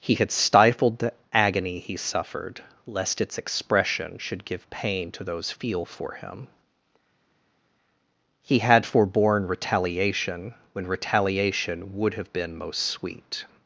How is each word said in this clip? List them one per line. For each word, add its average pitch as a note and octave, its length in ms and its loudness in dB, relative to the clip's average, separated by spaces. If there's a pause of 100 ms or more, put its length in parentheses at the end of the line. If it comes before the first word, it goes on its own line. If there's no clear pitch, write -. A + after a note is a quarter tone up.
He A2+ 140 2
had G2+ 160 0
stifled A2+ 640 6
the A#2 160 -2 (200)
agony F#2 460 2
he F#2 180 -10
suffered, - 640 -6 (260)
lest G2 340 -4
its - 160 -2
expression - 800 0
should - 280 -8
give - 260 -8
pain F#2+ 400 -4
to F#2+ 140 -12
those E2+ 260 -6
feel F#2 360 -4
for - 280 -10
him. - 340 -14 (2000)
He B2+ 180 2
had A#2 260 6
forborne G#2 640 4
retaliation, F#2 1040 -2 (180)
when F2+ 140 -8
retaliation G2 1120 -2
would G#2 160 0
have G2 180 -10
been E2+ 240 -6
most E2 280 -6
sweet. - 600 -8 (220)